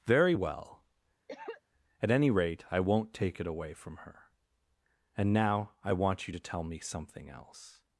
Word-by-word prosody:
"Very 180 0 +7
well. 170 - -3 1.2
At 110 - 0
any 135 +3 +6
rate 85 -6 0
I 90 - +2
won't 105 +4 +2
take 95 -6 -3
it 85 - -5
away 80 -2 -7
from - - -15
her. - - -20 0.9
And 100 0 +2
now 105 -1 +2
I - - 0
want 95 0 0
you 95 - -8
to 90 - -9
tell 85 0 -7
me 80 0 -9
something - - -10
else. - - -19
100 Hz, 165 wpm, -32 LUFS, 85-110 Hz, 1.2 s, Very